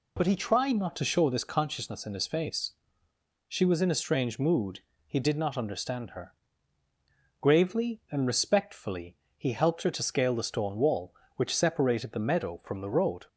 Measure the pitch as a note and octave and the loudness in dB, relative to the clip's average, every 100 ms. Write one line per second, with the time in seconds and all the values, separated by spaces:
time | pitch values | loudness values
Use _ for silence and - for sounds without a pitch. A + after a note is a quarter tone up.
0 | _ - F3+ G3 - A#3 C#4 A3 F#3 - | _ -2 0 0 2 2 4 0 0 -2
1 | C3+ - D3+ B2 - - D3+ - - G#2 | 0 2 2 2 0 -2 -2 -6 -8 -8
2 | A2 G2 - D#3+ D3 - - _ _ _ | -6 -6 -4 -4 -4 -6 -8 _ _ _
3 | _ _ _ _ _ - F#3 E3 F3+ D#3 | _ _ _ _ _ 2 4 4 2 0
4 | - C#3 B2 A2+ C#3+ D#3+ G2 F2+ _ _ | 0 0 0 0 2 2 0 -8 _ _
5 | _ C#3 C#3+ D3+ D#3 C3+ A2 G2 - B2 | _ -2 0 0 -2 -2 -4 -6 -6 -6
6 | A#2 F#2 F2 _ _ _ _ _ _ _ | -8 -12 -14 _ _ _ _ _ _ _
7 | _ _ _ _ C#3 D#3 F#3 A3+ A#3+ A3 | _ _ _ _ 6 6 4 0 -4 -6
8 | _ C#3+ B2+ A#2 - G3+ - - - F2+ | _ -2 0 0 2 2 2 -10 -6 -6
9 | F2 _ _ _ C#3 A2 E3 E3 F3+ - | -8 _ _ _ -4 2 0 2 -4 -2
10 | - - B2+ A#2 - - G2+ G#2 D3 G#2+ | -4 0 0 0 -2 -4 -4 0 0 0
11 | F2+ _ _ - B2+ - E3 - B2+ A#2 | -6 _ _ -4 -2 0 0 2 0 0
12 | A2+ A2+ A2 F3 A#2+ F2 - G2 G2 C3+ | -2 -4 0 0 -2 -8 -8 -6 -2 0
13 | F#3 F2 - | 0 -4 -14